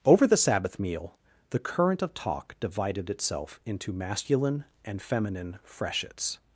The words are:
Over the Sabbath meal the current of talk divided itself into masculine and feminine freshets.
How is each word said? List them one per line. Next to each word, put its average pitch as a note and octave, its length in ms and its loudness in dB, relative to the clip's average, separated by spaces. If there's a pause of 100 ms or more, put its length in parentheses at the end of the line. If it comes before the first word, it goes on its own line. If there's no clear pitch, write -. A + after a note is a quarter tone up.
Over G3 220 10
the F#3 100 6
Sabbath G2+ 440 2
meal E2+ 360 -4 (360)
the - 80 -2
current F3+ 420 2
of E3+ 140 -4
talk - 440 -6
divided G2 520 -2
itself - 560 -4
into G#2 260 -6
masculine C3+ 720 -2 (180)
and G2+ 160 -6
feminine F#2+ 640 -4
freshets. - 760 -6 (160)